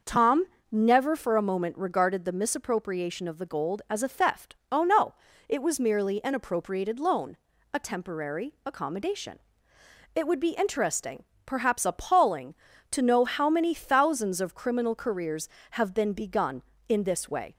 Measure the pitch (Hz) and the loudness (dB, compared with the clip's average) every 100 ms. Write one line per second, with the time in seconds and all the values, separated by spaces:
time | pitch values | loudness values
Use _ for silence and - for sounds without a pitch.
0 | - 247 233 294 370 _ _ 214 226 254 | 0 4 6 4 0 _ _ 2 6 6
1 | 269 311 247 220 202 185 170 - 185 185 | 4 -2 2 2 2 0 -2 -4 -2 2
2 | 180 190 175 185 220 285 - 220 - 185 | 2 2 -4 -2 -4 -4 -2 -2 -2 -4
3 | 175 - 175 160 180 151 160 202 - 214 | -4 -4 -8 -8 -6 -2 -2 -4 -6 -4
4 | 254 - 370 - - - _ 285 349 415 | -4 0 0 0 -18 -20 _ 0 4 2
5 | - _ _ _ - 277 302 302 233 208 | 2 _ _ _ -6 -2 -2 0 0 0
6 | 196 202 269 262 - 175 - 190 196 233 | 0 -2 -4 -4 -4 -6 -4 -6 -4 -2
7 | 339 262 135 170 _ _ _ 285 - 185 | 0 0 -4 -14 _ _ _ -8 -6 -8
8 | 185 160 147 151 269 _ 277 - 143 185 | -6 -6 -6 -6 -8 _ -14 -8 -6 -4
9 | 320 403 - - _ _ _ _ - - | -4 -6 -10 -16 _ _ _ _ -20 -20
10 | _ - 302 311 330 - 403 285 180 - | _ -2 0 0 0 0 -2 0 0 -2
11 | 120 135 _ _ - 254 254 254 - - | -8 -12 _ _ -8 -2 0 0 -2 -4
12 | - 370 262 156 127 - _ - _ - | 2 4 4 0 -8 -18 _ -20 _ 0
13 | 247 240 247 - 294 330 330 311 - 269 | 4 4 4 2 2 4 2 -2 2 4
14 | 294 269 208 175 185 - 247 247 233 220 | 4 2 -2 -2 -4 -4 -4 -2 -2 -2
15 | 247 185 165 156 - - - - 208 185 | -4 -2 -4 -4 -8 -16 -12 -4 -2 0
16 | 214 196 208 208 156 131 _ _ - 208 | -2 -2 -4 -2 -2 -4 _ _ -2 0
17 | 190 175 - 143 95 | 0 -2 -2 -6 -6